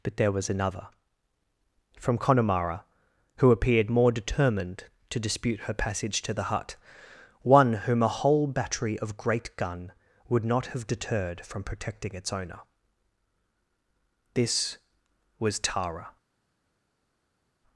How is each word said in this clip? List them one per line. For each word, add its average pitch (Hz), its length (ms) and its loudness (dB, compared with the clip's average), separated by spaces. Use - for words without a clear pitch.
But - 140 -4
there 104 140 4
was 98 180 -2
another 95 380 -2
from 120 200 0
Connemara, 95 680 2
who 127 140 8
appeared 113 380 4
more 120 220 4
determined 104 720 -2
to - 80 -4
dispute 110 420 -4
her - 120 -6
passage 104 500 -4
to - 100 -6
the 104 100 -4
hut - 320 -4
one 127 320 8
whom 117 300 2
a 113 40 4
whole 147 400 2
battery 117 520 -4
of 104 180 -6
great 117 380 -2
gun 90 360 -6
would 117 160 2
not 120 220 0
have 120 200 -8
deterred 95 580 -4
from - 180 -10
protecting - 500 -8
its 90 180 -8
owner. 95 280 -8
This - 440 0
was 107 200 0
Tara. 85 520 -4